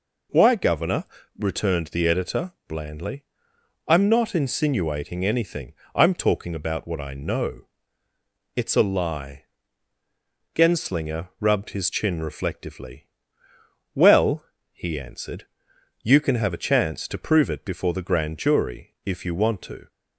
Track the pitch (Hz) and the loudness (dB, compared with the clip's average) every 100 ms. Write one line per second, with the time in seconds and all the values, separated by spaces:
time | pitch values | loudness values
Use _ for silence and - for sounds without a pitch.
0 | _ _ _ 151 226 233 95 80 85 117 | _ _ _ 6 6 6 2 2 0 -2
1 | - - _ - 101 - 101 87 82 87 | -4 -20 _ -4 -4 0 0 0 -2 0
2 | 82 87 90 117 180 _ _ 80 76 76 | 0 0 -2 -4 -6 _ _ -8 -8 -8
3 | 92 139 _ _ _ _ _ _ - 170 | -8 -8 _ _ _ _ _ _ 0 2
4 | 202 226 226 160 139 - 151 123 80 76 | 4 2 2 -2 -2 -2 0 0 0 -2
5 | 73 90 95 120 107 76 60 - _ - | -4 -2 0 0 -4 -8 -10 -16 _ 2
6 | 165 185 110 87 87 82 80 80 - 78 | 2 4 0 0 -2 -6 -4 -6 -4 -6
7 | 69 69 76 123 101 64 _ _ _ _ | -6 -8 -4 -2 -4 -6 _ _ _ _
8 | _ _ _ _ _ - 113 127 104 95 | _ _ _ _ _ -6 0 0 2 0
9 | 85 76 69 67 _ _ _ _ _ _ | -2 -4 -8 -16 _ _ _ _ _ _
10 | _ _ _ _ _ - 165 170 - 87 | _ _ _ _ _ 2 4 4 -2 -4
11 | 78 80 85 _ 104 104 104 98 92 - | -2 -4 -6 _ 2 2 -2 -6 -4 -2
12 | 104 85 80 - 87 - 78 - 65 67 | -2 -2 -4 -4 -4 -4 -12 -12 -14 -14
13 | _ _ _ _ _ _ _ _ _ 131 | _ _ _ _ _ _ _ _ _ 4
14 | 180 131 85 160 _ _ _ _ 87 76 | 6 8 4 0 _ _ _ _ -4 -4
15 | 62 - - 82 - _ _ _ _ _ | -6 -12 -10 -10 -12 _ _ _ _ _
16 | - 143 - 120 107 85 - 135 85 78 | 2 4 4 0 -2 -4 0 2 2 -4
17 | - 98 - 156 101 76 - 87 90 85 | -8 -10 2 2 2 -2 -6 -2 -2 -2
18 | 87 85 78 78 147 147 67 60 - _ | 0 0 0 -2 2 2 0 -8 -16 _
19 | - 90 90 85 110 104 - - - _ | -6 -6 -4 0 0 0 -8 -14 -14 _
20 | _ | _